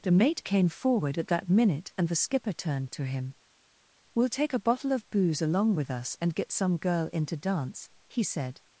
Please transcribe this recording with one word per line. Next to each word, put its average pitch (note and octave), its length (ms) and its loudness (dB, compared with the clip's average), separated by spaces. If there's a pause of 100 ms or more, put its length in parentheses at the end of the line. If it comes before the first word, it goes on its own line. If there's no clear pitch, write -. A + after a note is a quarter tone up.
The F#3+ 80 2
mate A3+ 320 4
came G3 240 2
forward E3 520 0
at D#3+ 80 -4
that F3 200 -2
minute F3+ 500 2
and F3 100 0
the E3+ 80 0
skipper A#3+ 380 -2
turned C3+ 400 -4
to C#3+ 120 -4
him. C3 300 -4 (800)
"We'll A#3+ 140 2
take D4 240 -2
a B3 60 0
bottle A#3+ 320 0
of B3+ 200 -2
booze F3+ 300 2
along F#3 340 2
with C#3+ 160 -2
us B2 280 -6
and E3+ 140 0
get - 180 -4
some F3+ 260 0
girl E3+ 360 0
in D#3 140 0
to D#3 100 -4
dance," E3+ 520 -4 (180)
he - 160 -4
said. C3+ 380 -4 (200)